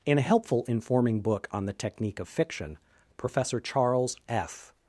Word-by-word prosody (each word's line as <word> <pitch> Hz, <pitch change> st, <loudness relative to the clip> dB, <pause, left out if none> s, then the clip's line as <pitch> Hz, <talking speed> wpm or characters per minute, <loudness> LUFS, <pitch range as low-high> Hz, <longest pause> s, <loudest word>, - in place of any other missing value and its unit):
In 145 Hz, 0 st, +5 dB
a -, -, +5 dB
helpful, 205 Hz, -, +3 dB
informing 120 Hz, -1 st, +2 dB
book 105 Hz, -1 st, 0 dB
on 100 Hz, 0 st, -3 dB
the 100 Hz, -, -4 dB
technique 105 Hz, 0 st, -5 dB
of -, -, -8 dB
fiction, 75 Hz, 0 st, -3 dB, 0.4 s
Professor 125 Hz, -1 st, -1 dB
Charles 125 Hz, 0 st, +2 dB
F. 115 Hz, -4 st, -4 dB
120 Hz, 160 wpm, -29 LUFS, 105-125 Hz, 0.4 s, In